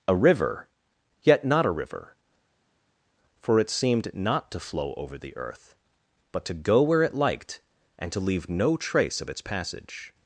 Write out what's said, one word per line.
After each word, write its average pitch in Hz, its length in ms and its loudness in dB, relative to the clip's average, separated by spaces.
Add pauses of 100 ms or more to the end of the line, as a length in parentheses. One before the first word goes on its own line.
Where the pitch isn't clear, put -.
A 95 80 4
river, 92 520 2 (560)
yet 147 220 6
not 147 200 2
a 98 60 2
river, 62 440 -8 (1300)
for 113 160 4
it 107 100 2
seemed 117 460 0
not 107 380 -2
to 87 80 -8
flow 71 360 -6
over 69 220 -10
the 67 180 -14
earth, - 380 -12 (560)
but - 160 -6
to 95 80 -6
go 101 280 4
where 160 200 2
it 160 120 -2
liked, 131 460 -4 (380)
and 90 140 -8
to 104 80 -4
leave 95 280 -2
no 104 280 0
trace - 440 -2
of - 100 -8
its - 120 -10
passage. - 720 -10 (140)